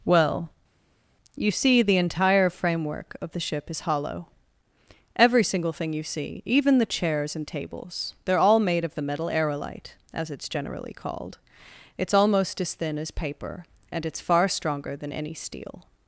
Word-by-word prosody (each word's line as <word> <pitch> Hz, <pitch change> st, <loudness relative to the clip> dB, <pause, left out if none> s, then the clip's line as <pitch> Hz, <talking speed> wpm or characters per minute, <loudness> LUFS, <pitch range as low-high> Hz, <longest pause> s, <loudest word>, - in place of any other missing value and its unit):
"Well, 165 Hz, -1 st, +3 dB, 0.9 s
you 210 Hz, -, +1 dB
see 250 Hz, +3 st, +5 dB
the 200 Hz, -4 st, +4 dB
entire 185 Hz, +2 st, +4 dB
framework 165 Hz, -4 st, -3 dB
of -, -, -8 dB
the 175 Hz, -, -6 dB
ship 155 Hz, 0 st, -4 dB
is 160 Hz, -, -5 dB
hollow. 145 Hz, -, -3 dB, 0.9 s
Every 240 Hz, 0 st, +7 dB
single 170 Hz, -4 st, -1 dB
thing 160 Hz, -1 st, -4 dB
you 155 Hz, 0 st, -4 dB
see 155 Hz, -1 st, -6 dB
even 275 Hz, +1 st, +5 dB
the 230 Hz, -, +4 dB
chairs 150 Hz, -5 st, -1 dB
and 155 Hz, -1 st, -6 dB
tables 165 Hz, +3 st, -7 dB
they're 185 Hz, -1 st, +3 dB
all 220 Hz, +3 st, +7 dB
made 175 Hz, -5 st, +1 dB
of 155 Hz, -, -7 dB
the 150 Hz, -, -6 dB
metal 145 Hz, +4 st, -3 dB
aerolite 150 Hz, -2 st, -3 dB, 0.2 s
(as 160 Hz, -1 st, -5 dB
it's 140 Hz, -, -7 dB
generally -, -, -6 dB
called). -, -, -9 dB, 0.6 s
It's 185 Hz, +2 st, -3 dB
almost 200 Hz, -2 st, +4 dB
as 175 Hz, -, -3 dB
thin 155 Hz, -2 st, -4 dB
as 155 Hz, -, -5 dB
paper, 155 Hz, +3 st, -8 dB, 0.3 s
and 165 Hz, -1 st, -4 dB
it's 160 Hz, -, -5 dB
far 175 Hz, +2 st, +4 dB
stronger 145 Hz, -5 st, -3 dB
than 145 Hz, 0 st, -9 dB
any 155 Hz, +2 st, -6 dB
steel. -, -, -11 dB
165 Hz, 170 wpm, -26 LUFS, 150-190 Hz, 0.9 s, Every